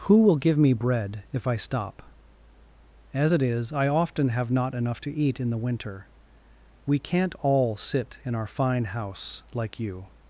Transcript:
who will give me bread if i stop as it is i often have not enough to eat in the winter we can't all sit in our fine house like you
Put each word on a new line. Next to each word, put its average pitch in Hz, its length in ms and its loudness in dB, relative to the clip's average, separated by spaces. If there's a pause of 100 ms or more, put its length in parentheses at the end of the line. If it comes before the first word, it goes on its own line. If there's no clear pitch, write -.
who 220 180 8
will 185 140 8
give 156 200 2
me 143 160 6
bread 110 580 -2
if 127 140 -4
i 123 120 0
stop 107 440 -6 (1120)
as 151 200 2
it 160 100 4
is 117 300 0
i 139 160 0
often 151 420 2
have 120 220 -2
not 127 240 0
enough 120 260 -2
to 143 120 -8
eat 143 260 0
in 120 100 -2
the 117 80 -2
winter 110 500 -6 (800)
we 143 120 2
can't 180 380 0
all 131 420 2
sit - 480 -4
in 123 80 -2
our 110 120 -2
fine 127 400 -2
house 101 580 -10 (100)
like 117 260 -6
you 95 280 -8 (220)